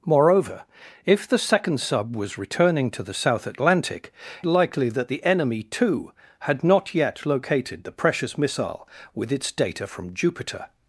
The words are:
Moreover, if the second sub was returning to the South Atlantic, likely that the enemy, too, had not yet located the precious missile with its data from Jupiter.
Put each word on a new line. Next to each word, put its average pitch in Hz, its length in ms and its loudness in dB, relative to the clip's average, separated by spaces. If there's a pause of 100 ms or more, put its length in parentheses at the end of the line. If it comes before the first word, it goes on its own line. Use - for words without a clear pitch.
Moreover, 160 600 4 (400)
if 202 220 4
the 247 100 2
second 175 420 0
sub 117 360 -2
was 101 220 -6
returning 151 540 2
to - 120 -10
the 95 100 -8
South 117 320 0
Atlantic, 156 680 0 (340)
likely 165 440 2
that 123 180 -2
the 143 160 -6
enemy, 139 400 2
too, - 500 0 (280)
had 143 220 -2
not 185 300 4
yet 143 320 -2
located 135 600 -2
the 101 80 -10
precious - 440 -2
missile 131 500 -4 (280)
with 110 160 -6
its 139 220 -4
data 98 340 -2
from 90 260 -12
Jupiter. - 540 -4 (220)